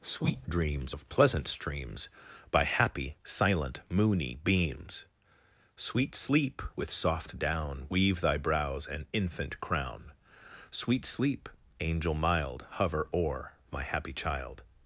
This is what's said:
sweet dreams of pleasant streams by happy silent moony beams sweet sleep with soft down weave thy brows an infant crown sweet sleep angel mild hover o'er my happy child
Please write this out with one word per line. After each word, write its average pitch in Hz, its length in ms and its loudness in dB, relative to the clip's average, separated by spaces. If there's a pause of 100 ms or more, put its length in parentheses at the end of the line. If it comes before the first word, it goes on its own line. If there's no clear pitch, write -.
sweet - 480 0
dreams 76 460 0
of - 160 -10
pleasant 127 380 4
streams 67 640 -2 (400)
by 76 140 6
happy - 580 0
silent 85 680 2
moony 87 560 2
beams 87 640 0 (680)
sweet - 400 2
sleep 147 460 2 (140)
with - 160 -4
soft - 480 2
down 73 500 -2
weave 92 320 2
thy 76 160 2
brows 73 500 -2
an 73 260 -8
infant 87 460 -4
crown 62 540 -4 (560)
sweet - 380 2
sleep - 420 0 (320)
angel 82 320 0
mild 78 600 0
hover 80 380 0
o'er 73 440 -2 (160)
my 69 120 -6
happy 76 300 -6
child 67 500 -6 (220)